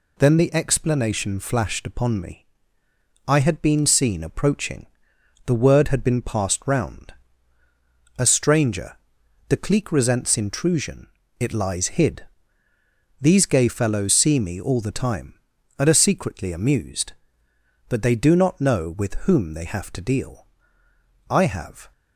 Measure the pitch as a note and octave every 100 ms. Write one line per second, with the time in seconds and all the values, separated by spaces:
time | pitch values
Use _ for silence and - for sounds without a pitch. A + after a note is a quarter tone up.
0 | _ _ C#3+ D#3+ E3+ D#3+ D#3+ - D#3+ D3+
1 | A2+ G2+ G#2 G2 - A#2+ G#2 - G2 -
2 | A#2+ G#2+ E2+ D#2 _ _ _ _ _ _
3 | _ _ - C#3+ C#3+ D#3+ D#3 D3+ D3 -
4 | C3 E2+ D#2+ - D3 - - - - _
5 | _ _ _ _ - A#2+ C3 C#3+ D3 C3+
6 | B2+ B2 - A2 F#2+ - - C3+ E2+ -
7 | - - _ _ _ _ _ _ _ _
8 | _ - B2 - - D#3 C3+ G2 A#1 -
9 | _ _ _ _ _ C3+ - G#3 - D3+
10 | A#2+ B2 - - G#2 - E3+ E3 - B1
11 | - _ _ _ A#2+ A2 F#2+ F2+ - -
12 | C#3+ C#2+ - _ _ _ _ _ _ _
13 | _ _ C#3 G3 - C3+ A#2+ - A#2 G#2
14 | G2 - D#3 D3 F#2 F2+ A2+ B2 G#2 -
15 | B2 F#2+ C2+ _ _ _ _ - C#3+ D3+
16 | - F#3+ - - F#2+ E2+ A#2 C3+ C#2 -
17 | - - _ _ _ _ _ _ _ A#2+
18 | A#2+ A#2 D3 F3 F#3 - C#3 G#2+ E2 F#2
19 | G2+ - - E3+ D#2+ D#2 E2+ G2+ - -
20 | F2+ C3 - - _ _ _ _ _ _
21 | _ _ _ D3+ F3 F2+ - - - _
22 | _